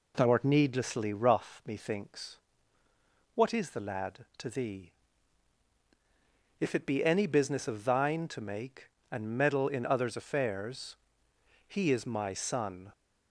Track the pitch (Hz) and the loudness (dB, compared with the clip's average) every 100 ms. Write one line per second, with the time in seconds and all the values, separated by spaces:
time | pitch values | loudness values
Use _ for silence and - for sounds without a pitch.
0 | _ - 120 120 139 147 147 123 117 123 | _ 2 6 6 6 6 4 2 -2 -2
1 | 107 101 120 110 - - - 104 - 104 | -4 2 4 4 2 -16 -10 -10 -6 -6
2 | 101 - - - _ _ _ _ _ _ | -8 -16 -16 -16 _ _ _ _ _ _
3 | _ _ _ - 220 233 175 - 101 95 | _ _ _ 2 2 2 -2 -6 -4 -4
4 | 95 - - - 123 135 120 95 87 _ | -4 -8 -20 -10 -8 -4 -6 -8 -14 _
5 | _ _ _ _ _ _ _ _ _ _ | _ _ _ _ _ _ _ _ _ _
6 | _ _ _ _ _ _ 160 165 - 139 | _ _ _ _ _ _ -4 -2 -2 0
7 | 160 180 202 147 135 139 - 107 107 127 | 2 2 2 2 2 -2 -4 -2 0 2
8 | 143 160 165 - 104 104 131 - - _ | 2 -2 -6 -8 -6 -6 -8 -14 -20 _
9 | _ 123 107 117 143 139 139 139 127 131 | _ -8 -4 2 2 2 0 -2 0 2
10 | 123 110 - 147 123 98 107 131 - - | 0 -4 -4 -2 0 -2 -6 -10 -14 -16
11 | _ _ _ _ _ _ _ 208 175 123 | _ _ _ _ _ _ _ -2 2 2
12 | 123 110 101 95 - 131 104 92 95 _ | 0 -4 -4 -4 -4 -2 -4 -8 -16 _
13 | _ _ _ | _ _ _